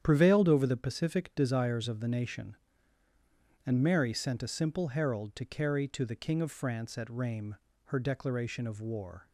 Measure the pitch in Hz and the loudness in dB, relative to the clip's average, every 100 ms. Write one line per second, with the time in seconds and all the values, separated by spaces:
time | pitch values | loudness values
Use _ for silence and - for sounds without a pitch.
0 | - 147 175 208 180 147 131 127 131 - | 4 6 8 8 6 6 4 0 -2 -4
1 | 165 185 180 - 131 131 123 117 117 107 | -2 -2 -2 0 2 2 0 -2 -4 -4
2 | 117 120 120 - 107 101 _ _ _ _ | -2 -2 -2 -6 -12 -14 _ _ _ _
3 | _ _ _ _ _ _ - 127 151 180 | _ _ _ _ _ _ 0 2 4 4
4 | 123 113 - 120 117 - 156 185 170 139 | 2 -2 -4 -4 -6 -2 -2 -2 -4 0
5 | 147 110 104 - 120 - 147 143 143 - | 0 -2 -6 -10 -10 -4 -2 0 -2 -4
6 | 120 117 - 160 160 - 131 117 113 - | -4 -4 -2 -2 -2 -4 -4 -4 -6 -8
7 | 113 120 123 113 104 101 _ _ - 139 | -8 -4 -4 -4 -8 -12 _ _ -6 -4
8 | 127 131 139 123 120 - 117 104 110 110 | -2 -4 -2 -2 -4 -4 -6 -6 -6 -6
9 | 92 85 - | -8 -14 -20